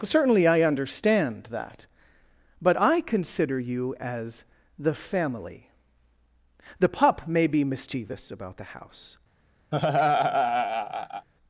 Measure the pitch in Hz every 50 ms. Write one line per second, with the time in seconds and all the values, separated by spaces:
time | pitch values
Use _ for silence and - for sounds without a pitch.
0 | 214 196 - 311 294 262 226 202 170 165 165 165 165 156 147 131 139 131 - -
1 | - 214 220 208 160 127 107 101 107 - 117 107 - - - - - _ _ _
2 | _ _ _ _ _ _ _ _ _ _ _ _ 160 180 175 180 196 254 330 349
3 | - - 226 202 165 - - - 165 135 135 131 123 123 123 123 127 127 - -
4 | 123 123 123 117 113 117 - - - _ _ _ _ _ _ - 139 160 143 -
5 | - - - 185 165 143 120 107 85 87 87 - - _ _ _ _ _ _ _
6 | _ _ _ _ _ _ _ _ _ _ _ _ _ - - _ 185 175 - -
7 | 269 285 - - - 165 165 165 165 156 143 151 139 139 131 123 - - - 127
8 | 110 101 - - - - 107 92 98 92 92 - 98 - - 60 - - - -
9 | - - - _ _ _ _ _ _ _ _ _ _ _ 151 143 - 156 143 143
10 | 151 147 147 117 139 135 - 139 127 120 120 123 117 101 113 113 104 107 - 113
11 | 107 - - 101 - _ _ _ _